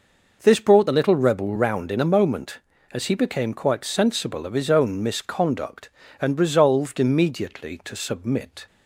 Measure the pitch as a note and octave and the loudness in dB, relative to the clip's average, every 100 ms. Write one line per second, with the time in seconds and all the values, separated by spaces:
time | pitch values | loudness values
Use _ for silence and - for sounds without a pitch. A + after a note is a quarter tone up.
0 | _ _ _ _ G#3+ A3 - G3+ G3 C#3 | _ _ _ _ 2 4 6 6 6 0
1 | F3+ E3 B2+ G2 G2 G#2 A#2 G#2 E2+ G#2 | 2 2 2 2 -4 -2 -2 -2 -4 -2
2 | D#3 G3 F#3 F#2 B1+ - _ _ _ B2+ | 2 2 2 -2 -8 -18 _ _ _ -10
3 | - G3 B3+ - A#2 G#2+ C#3+ A#2+ - - | -4 -2 -2 -2 -4 -2 -2 -2 -4 0
4 | A3 - - E2+ E2+ B2+ C#3 D#3 B2 F#2+ | 0 -2 -8 -8 -6 -4 2 2 2 -2
5 | A2 - - - E3+ B2+ - - - _ | -4 -6 -8 -2 -2 -2 -6 -12 -20 _
6 | - - C3+ C#3 E3+ D3+ D3 C3+ C#3+ - | -20 -6 -4 0 0 4 4 4 -2 -2
7 | B2+ C#3+ E3+ B2 F2+ - D#2 F2 - - | 0 2 0 -2 -10 -10 -14 -12 -14 -12
8 | - G2 G2 C3 - - - _ | -8 -8 -4 -6 -8 -20 -20 _